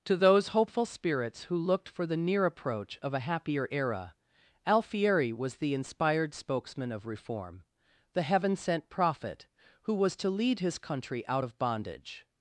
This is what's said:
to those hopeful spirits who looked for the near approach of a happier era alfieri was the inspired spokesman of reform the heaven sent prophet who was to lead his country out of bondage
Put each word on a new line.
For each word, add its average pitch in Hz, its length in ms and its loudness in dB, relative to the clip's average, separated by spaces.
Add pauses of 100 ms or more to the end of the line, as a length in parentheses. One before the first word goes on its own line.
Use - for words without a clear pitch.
to 190 120 2
those 190 300 8
hopeful 220 400 0
spirits 131 560 -2
who 175 140 -4
looked 185 300 0
for 175 200 -6
the 160 100 0
near 185 300 2
approach 110 560 -4
of 139 100 -4
a 139 60 -2
happier 143 500 -2
era 113 460 -4 (500)
alfieri 202 680 2
was 127 240 -4
the 143 160 0
inspired 156 600 0
spokesman 127 580 -6
of 104 140 -10
reform 101 600 -8 (480)
the 180 80 0
heaven 190 340 2
sent 170 320 -2
prophet 160 600 -2 (340)
who 220 120 -2
was 190 240 2
to 196 120 0
lead 226 300 0
his 175 180 -2
country 131 500 -6
out 131 180 0
of 120 140 -8
bondage 107 680 -4 (140)